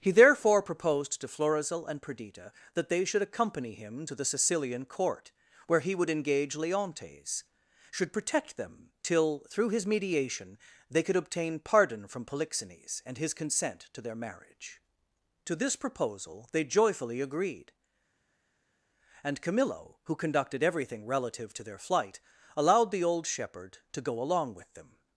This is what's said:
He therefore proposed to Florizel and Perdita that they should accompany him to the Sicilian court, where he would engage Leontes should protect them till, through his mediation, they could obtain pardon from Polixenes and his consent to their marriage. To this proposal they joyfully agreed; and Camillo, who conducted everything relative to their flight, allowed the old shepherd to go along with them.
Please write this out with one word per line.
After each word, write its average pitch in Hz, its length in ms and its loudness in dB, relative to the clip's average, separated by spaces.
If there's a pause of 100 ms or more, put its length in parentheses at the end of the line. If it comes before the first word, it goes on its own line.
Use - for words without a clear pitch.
He 196 80 2
therefore 214 540 8
proposed 147 580 -2
to 127 60 -6
Florizel 151 580 0
and 147 160 -8
Perdita 107 500 -12 (220)
that 165 160 -2
they 180 160 2
should 196 160 0
accompany 156 540 -2
him 110 320 -10
to 139 100 -10
the 135 80 -6
Sicilian 131 640 0
court, - 460 -4 (360)
where 165 120 4
he 185 140 -2
would 175 160 2
engage 143 460 0
Leontes 160 880 -6 (480)
should - 220 -2
protect - 420 -2
them 90 340 -10 (120)
till, 156 380 2 (100)
through 226 180 2
his 202 180 0
mediation, 151 720 -2 (320)
they 156 120 2
could 180 140 0
obtain 165 440 -2
pardon 127 460 4
from 123 180 -10
Polixenes 110 800 -6
and 127 140 -10
his 151 160 -2
consent 147 580 -4
to - 80 -12
their 113 160 -8
marriage. - 640 -14 (680)
To 170 100 -2
this 240 200 0
proposal 110 760 -4
they 160 120 0
joyfully 135 560 2
agreed; 143 540 -6 (1500)
and 143 200 -4
Camillo, 170 640 -2
who 160 120 -2
conducted 143 460 0
everything 139 420 -2
relative 120 500 -4
to 110 100 -12
their 104 140 -12
flight, 135 420 0 (360)
allowed 190 360 6
the 185 120 0
old 170 220 0
shepherd 95 520 -8 (140)
to - 80 -6
go 120 220 -4
along 147 320 0
with - 180 -18
them. - 240 -20 (200)